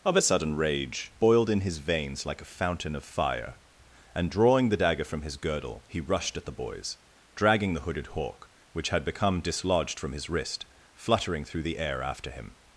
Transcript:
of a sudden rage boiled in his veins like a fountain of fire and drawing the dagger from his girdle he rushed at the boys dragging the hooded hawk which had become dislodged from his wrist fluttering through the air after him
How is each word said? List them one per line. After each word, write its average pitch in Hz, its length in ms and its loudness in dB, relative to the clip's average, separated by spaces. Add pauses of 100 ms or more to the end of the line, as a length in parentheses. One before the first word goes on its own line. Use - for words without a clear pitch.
of 185 140 4
a 190 40 8
sudden 78 340 2
rage 73 640 -2
boiled 113 300 8
in 104 100 4
his 90 200 -2
veins 73 460 -2
like 71 140 -4
a - 140 -16
fountain 82 420 -2
of 69 80 -6
fire 60 520 -2 (600)
and 87 160 0
drawing 120 380 6
the 101 80 4
dagger 82 280 2
from 73 200 -6
his 71 140 -8
girdle 64 500 -4
he 87 120 -4
rushed 85 380 -2
at - 80 -10
the 71 60 -8
boys 58 460 -10 (360)
dragging 104 400 4
the 73 80 -2
hooded 73 260 -4
hawk - 400 -6 (260)
which 82 160 -4
had 82 140 0
become 95 380 0
dislodged 85 560 0
from 73 140 -6
his 71 180 -8
wrist - 360 -4 (280)
fluttering 95 500 0
through 82 200 -6
the 80 160 -2
air 69 240 -2
after 67 260 -6
him 64 280 -14 (180)